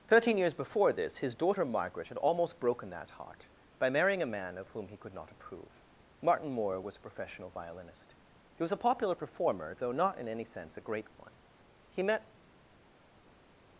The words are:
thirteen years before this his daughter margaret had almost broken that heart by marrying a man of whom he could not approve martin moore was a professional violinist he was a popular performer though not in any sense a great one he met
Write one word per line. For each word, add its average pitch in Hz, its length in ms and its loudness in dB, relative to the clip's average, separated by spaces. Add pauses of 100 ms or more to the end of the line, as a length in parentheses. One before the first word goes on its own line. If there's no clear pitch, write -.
thirteen 233 300 8
years 175 160 4
before 175 380 4
this 85 260 -2
his 123 180 -2
daughter 190 280 2
margaret 92 460 -2
had - 100 -6
almost 165 420 2
broken 120 300 0
that 85 220 -10
heart - 380 -16 (280)
by 127 120 2
marrying 180 320 4
a 127 100 -2
man 92 260 -6
of 95 120 -12
whom 101 180 -8
he 98 100 -14
could 98 160 -14
not 82 180 -12
approve - 520 -16 (380)
martin 151 300 2
moore 101 300 0
was 98 160 -10
a - 100 -20
professional 92 440 -10
violinist 85 640 -14 (420)
he - 60 -4
was 165 100 0
a 202 40 2
popular 240 380 2
performer 104 600 -2
though 123 180 -2
not 180 260 2
in 120 100 -6
any 113 160 -4
sense 85 320 -12
a - 60 -12
great 110 240 -4 (120)
one - 180 -20 (540)
he - 120 -4
met 208 300 -2 (1500)